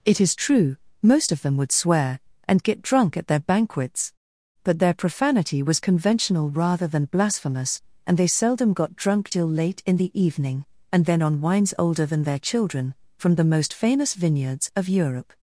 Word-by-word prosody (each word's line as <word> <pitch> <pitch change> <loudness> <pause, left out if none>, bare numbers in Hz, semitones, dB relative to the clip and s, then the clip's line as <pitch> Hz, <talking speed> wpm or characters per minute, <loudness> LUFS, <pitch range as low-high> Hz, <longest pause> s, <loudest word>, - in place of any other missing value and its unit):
It 210 -1 +3
is 185 -6 +4
true, 185 - +2 0.3
most 265 - +5
of 165 -5 -3
them 140 -1 -1
would 140 -1 0
swear, 145 -7 +2 0.3
and 190 -2 +3
get 220 0 -1
drunk 245 - +2
at - - -7
their 150 -2 +1
banquets; 185 - -1 0.5
but 175 -3 0
their 180 -2 +4
profanity 180 - 0
was 160 +1 +1
conventional 190 -4 +1
rather 175 +3 -1
than 150 -3 -2
blasphemous, 150 -10 -1 0.3
and 175 - +3
they 180 0 +2
seldom 235 +3 +2
got 175 -1 -3
drunk 200 +1 -1
till 170 -3 -1
late 165 +4 -2
in 185 -1 +3
the 180 0 -2
evening, 145 -7 -2 0.3
and 175 -3 +3
then 170 -2 +2
on 155 -1 0
wines 195 +5 +1
older 165 -2 +1
than 150 0 -2
their 140 -1 -2
children, 150 - -2 0.2
from 175 -2 +2
the 165 -1 +3
most 155 -2 +1
famous 265 +5 +1
vineyards 145 -7 -2
of 195 -2 -1
Europe. 155 -10 -2
170 Hz, 180 wpm, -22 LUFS, 150-195 Hz, 0.5 s, most